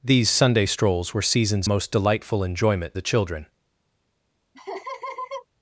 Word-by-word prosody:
These 125 -4 +4
Sunday 120 -7 +4
strolls 90 -3 -1
were 105 - -3
seasons 105 -1 +1
most 100 -3 -1
delightful 105 -1 -1
enjoyment 90 0 -2
the 95 - -8
children. 90 -9 -3
105 Hz, 105 wpm, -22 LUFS, 90-110 Hz, -, These